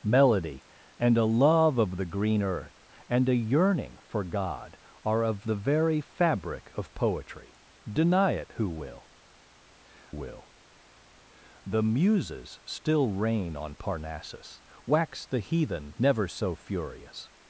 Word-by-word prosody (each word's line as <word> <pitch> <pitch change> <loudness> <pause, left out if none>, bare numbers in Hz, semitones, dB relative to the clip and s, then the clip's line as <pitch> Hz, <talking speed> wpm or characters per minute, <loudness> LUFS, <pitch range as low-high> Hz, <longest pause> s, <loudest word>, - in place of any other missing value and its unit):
Melody, 105 - +4 0.3
and 120 0 +4
a 115 -1 +4
love 145 +6 +5
of 95 -6 +1
the 95 -1 -3
green 105 +4 0
earth, 95 -3 -5 0.3
and 125 +1 +2
a 125 - +4
yearning 145 - +1
for 105 -3 -4
God 95 +1 -5 0.3
are 110 +1 +2
of 110 0 -3
the 110 -1 0
very 155 +8 +2
fabric 145 - -2
of - - -7
poetry, - - -4 0.4
deny 175 - +4
it - - -6
who 105 -6 -1
will 80 -2 -11 1.0
will. 75 -2 -12 1.1
The 110 0 0
Muses 160 - +1
still 150 -6 +1
reign 100 -4 -1
on 75 0 -9
Parnassus, 80 -1 -9 0.2
wax 155 +4 0
the 125 - -2
heathen 95 - -2
never 120 -5 +3
so - - -4
furious. - - -9
115 Hz, 125 wpm, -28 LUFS, 95-145 Hz, 1.1 s, love